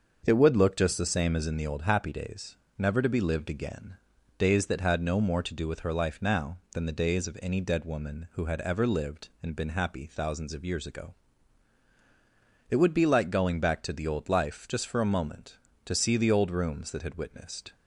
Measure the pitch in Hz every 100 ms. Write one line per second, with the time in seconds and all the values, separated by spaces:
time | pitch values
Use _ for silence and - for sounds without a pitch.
0 | _ _ - 113 151 117 95 - 92 -
1 | 87 90 85 82 80 78 76 73 87 104
2 | - 73 71 - - - _ - 98 110
3 | 127 120 87 80 78 71 69 - - 95
4 | _ _ _ _ 95 101 95 82 90 85
5 | 85 95 104 87 85 80 80 80 85 82
6 | 82 - 95 101 71 90 _ - 82 78
7 | 85 90 90 73 92 95 90 82 80 78
8 | 73 73 82 - 82 80 92 90 120 90
9 | 73 78 - _ 85 80 78 87 85 67
10 | 76 - 78 76 76 76 87 85 73 -
11 | 85 - _ _ _ _ _ _ _ _
12 | _ _ _ _ _ _ _ 123 175 160
13 | 160 131 90 95 92 85 82 80 - 76
14 | 78 76 - 92 73 - - 123 - 120
15 | 107 95 76 - - - _ _ - 113
16 | - 117 110 104 95 90 85 71 - -
17 | 85 82 76 - - - - _